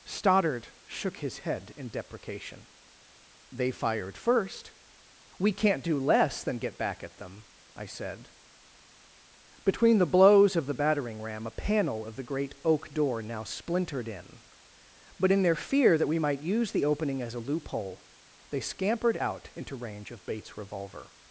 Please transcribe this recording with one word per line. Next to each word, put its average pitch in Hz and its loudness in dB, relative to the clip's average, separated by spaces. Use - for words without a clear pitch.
Stoddard 170 0
shook - -6
his 139 -6
head 101 -6
in 131 -8
deprecation. 107 -10
"They 127 0
fired 110 -4
first, 226 -2
we 202 4
can't 190 0
do 156 0
less 156 2
than 123 -4
get 107 -6
back 101 -4
at - -14
them," 98 -14
I 107 -10
said, 98 -10
between 226 4
the 180 4
blows 196 8
of 156 0
the 139 -4
battering 139 0
ram. 110 -6
A - -8
panel 156 0
of 110 -10
the 131 -6
great 135 -4
oak 156 0
door 135 0
now 110 -6
splintered 156 -4
in, 95 -12
but 185 4
in 196 4
their 170 6
fear 226 4
that 147 2
we 160 2
might 147 0
use 208 0
the 156 0
opening 147 0
as 117 -6
a 120 -4
loophole, 117 -6
they 139 -4
scampered 220 -2
out 107 -4
into 139 -8
range 104 -10
of - -14
Bates' 110 -8
revolver. 98 -10